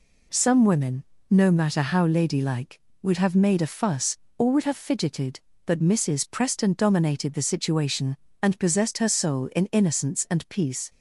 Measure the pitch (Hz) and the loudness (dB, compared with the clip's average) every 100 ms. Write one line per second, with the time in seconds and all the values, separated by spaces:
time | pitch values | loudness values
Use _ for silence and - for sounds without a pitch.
0 | _ _ _ - 247 254 214 160 131 127 | _ _ _ 0 2 4 4 4 0 -6
1 | - - _ 190 190 170 156 156 139 180 | -10 -20 _ 4 6 4 2 0 0 2
2 | 170 165 165 143 135 127 - - _ - | 2 2 0 0 -2 -4 -8 -16 _ -8
3 | 190 175 190 185 202 185 156 - 160 135 | -4 0 2 4 4 2 -2 -2 -2 -2
4 | - - - - 240 277 285 269 - 262 | -4 -8 -16 -2 0 2 -2 -6 -4 -2
5 | 151 - 131 - _ _ - 165 160 220 | -2 -4 -8 -8 _ _ -4 0 2 2
6 | - 143 - - 254 - 208 175 208 190 | 0 -4 -4 -4 -4 0 -2 2 2 2
7 | 160 143 147 147 143 180 - 160 143 - | 2 0 -4 -4 -4 -4 -2 0 -2 -2
8 | 135 139 - _ 202 190 185 180 220 - | -4 -6 -12 _ -2 0 0 0 -2 -2
9 | 220 - 170 135 131 170 196 214 185 - | -2 0 -2 -2 -2 -2 0 2 2 0
10 | 135 - - 170 - - 147 123 - _ | -4 -4 -4 -4 -4 -4 -4 -4 -12 _